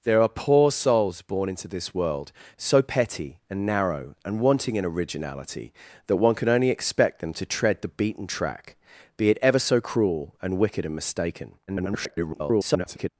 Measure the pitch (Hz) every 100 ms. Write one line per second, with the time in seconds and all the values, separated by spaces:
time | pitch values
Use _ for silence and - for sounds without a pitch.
0 | 117 110 113 - - 143 147 - 135 117
1 | 101 87 - 95 98 92 90 92 - 92
2 | 85 73 73 _ - _ - 139 135 135
3 | 117 - 71 78 _ 95 101 101 95 73
4 | 65 - 98 107 127 139 - 107 90 82
5 | 82 73 76 67 - - 57 _ - -
6 | - 95 113 110 113 120 127 - - -
7 | 113 - 80 80 92 - 110 98 85 -
8 | 107 - 95 - 80 50 - _ _ -
9 | - - 107 107 131 131 - 123 - 120
10 | 101 80 71 _ 92 95 104 - 80 78
11 | - - 87 - 60 _ - 95 92 113
12 | - - 82 78 76 110 - 147 - -
13 | 87